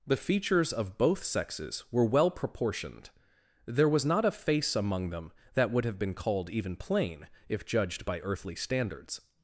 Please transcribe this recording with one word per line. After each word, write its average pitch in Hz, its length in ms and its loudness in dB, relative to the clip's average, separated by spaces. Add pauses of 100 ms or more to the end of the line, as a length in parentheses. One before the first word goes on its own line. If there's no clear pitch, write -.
The 131 120 2
features 190 560 2
of 98 240 -4
both 170 280 4
sexes - 680 -6
were 120 140 6
well 143 240 6
proportioned - 800 -4 (560)
there 147 240 4
was 147 140 2
not 170 220 2
a 151 60 4
face - 420 0
among 98 360 0
them 82 220 -8 (220)
that 123 160 2
would 120 160 2
have 101 140 -4
been 98 160 -2
called 95 340 -2
even 92 260 -4
plain 104 520 -4 (200)
if 107 160 -4
judged 101 400 -2
by 87 180 -4
earthly 92 340 -4
standards. 101 640 -4 (220)